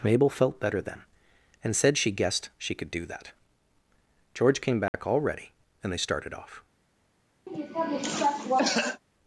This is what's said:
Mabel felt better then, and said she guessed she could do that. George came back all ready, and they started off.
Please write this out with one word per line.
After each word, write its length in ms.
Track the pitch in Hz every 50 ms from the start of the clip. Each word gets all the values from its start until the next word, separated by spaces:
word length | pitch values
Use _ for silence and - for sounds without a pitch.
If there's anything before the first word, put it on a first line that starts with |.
| -
Mabel 260 | 104 113 123 139 135
felt 300 | - - 131 131 - -
better 220 | - 104 104 95
then, 200 | 87 - 90 - - _ _ _ _ _ _ _ _ _ _ _ -
and 120 | 117 104
said 220 | - - 139 147
she 140 | - - 113
guessed 380 | 98 - 101 90 - - - - _
she 180 | _ - - -
could 160 | - - -
do 140 | - 85 87
that. 260 | 87 - - - - - _ _ _ _ _ _ _ _ _ _ _ _ _ _ _ _ _ _ _ _
George 280 | - 120 131 139 -
came 180 | - 135 123 110
back 260 | 101 98 - - -
all 140 | 98 113 143
ready, 340 | 151 107 78 - - - _ _ _ _ _ _ -
and 80 | 101
they 60 | 90
started 360 | 85 - - 82 73 - - -
off. 280 | - - - - - _ _ _ _ _ _ _ _ _ _ _ _ _ _ _ _ _ 370 330 311 285 285 - 330 330 302 285 262 262 311 - - 302 285 294 - - 247 254 262 262 - - 233 - 240 - - _ _ _ _ _